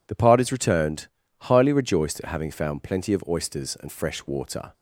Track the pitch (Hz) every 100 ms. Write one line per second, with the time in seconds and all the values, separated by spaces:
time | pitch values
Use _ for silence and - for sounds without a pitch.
0 | _ 104 117 123 123 131 - 85 78 76
1 | - _ _ _ - 127 139 143 120 90
2 | 76 - - 78 78 - 78 73 - 95
3 | 98 98 - 85 - 73 67 - 73 -
4 | 80 - - 69 65 - - _